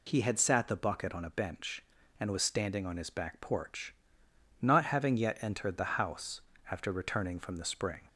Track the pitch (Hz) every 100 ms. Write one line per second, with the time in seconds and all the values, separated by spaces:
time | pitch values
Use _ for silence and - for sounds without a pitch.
0 | - 143 113 110 - 123 110 101 104 95
1 | 92 87 82 - 95 78 - - _ _
2 | - _ 107 98 - - 104 101 92 87
3 | 82 - 85 - - 85 78 - - -
4 | _ _ - _ - - 123 156 151 143
5 | 139 120 110 - 107 98 101 87 95 -
6 | 95 73 - - - - - 92 - 92
7 | - 113 92 90 - 87 85 - 95 -
8 | -